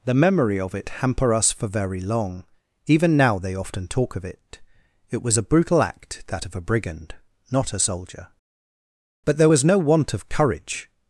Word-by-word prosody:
The 125 - 0
memory 135 - +3
of 95 0 -6
it 100 0 -8
hamper 130 -3 0
us 110 -1 +5
for 120 - -6
very 95 -3 -5
long; 95 -3 -5 0.4
even 160 +1 +4
now 130 -7 +4
they 95 +1 -7
often 95 0 -9
talk 125 +5 -3
of 95 - -9
it. 90 - -15 0.5
It 120 - -5
was 120 -2 +3
a 115 - 0
brutal 160 - +3
act - - -7
that - - -7
of 95 - -16
a 95 - -7
brigand, 85 -5 -5 0.4
not 135 0 -1
a 100 - -6
soldier. 90 -1 -2 1.0
But 150 0 0
there 160 -1 +7
was 155 -3 +5
no 190 +5 +5
want 150 - +2
of 105 - -7
courage. - - -2
115 Hz, 190 wpm, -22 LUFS, 95-145 Hz, 1.0 s, there